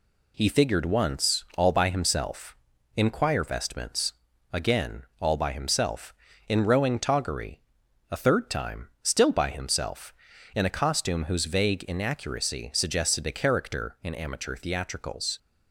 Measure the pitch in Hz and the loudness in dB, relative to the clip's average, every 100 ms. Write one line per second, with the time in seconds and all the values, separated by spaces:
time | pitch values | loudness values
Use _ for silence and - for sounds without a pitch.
0 | _ _ _ - 104 - 143 92 82 110 | _ _ _ 0 4 4 4 4 2 2
1 | 87 69 - - - - 90 90 90 92 | 2 0 0 -2 -4 4 4 6 2 2
2 | 87 80 55 - - - _ _ _ - | 0 0 -2 -8 -14 -20 _ _ _ 0
3 | 110 - 151 135 76 62 - - 60 - | 0 2 2 2 0 -4 -4 -8 -6 -4
4 | - _ _ _ _ 87 85 120 64 55 | -6 _ _ _ _ -2 0 0 0 -8
5 | - _ 80 78 73 71 67 - 104 55 | -16 _ 0 2 0 -2 -2 0 0 -4
6 | - _ _ - - 107 104 127 135 120 | -12 _ _ -20 0 2 4 4 4 0
7 | - 143 120 67 53 - _ _ _ _ | 2 0 0 -8 -8 -14 _ _ _ _
8 | _ - 123 196 - 147 - 53 - _ | _ 0 2 2 0 -6 -4 -8 -14 _
9 | - - 285 - 69 73 65 - 58 - | 0 4 4 4 0 -2 -2 -2 -2 -8
10 | - _ - - - 110 95 - 147 156 | -16 _ -20 -20 -6 0 0 2 0 0
11 | - 85 80 87 78 95 104 95 - 90 | 0 -2 0 -2 0 2 2 0 -4 -4
12 | 107 143 - 62 - 69 58 - 85 87 | -4 -6 -8 -4 -4 -4 -4 -2 0 0
13 | 80 - 78 - 139 113 - 67 57 - | 0 0 -2 -2 0 0 -2 -8 -8 -8
14 | 87 - 78 67 - 65 87 90 90 - | -8 -6 -6 -8 -8 -8 -4 -4 -4 -8
15 | - - - - _ _ _ | -10 -6 -6 -8 _ _ _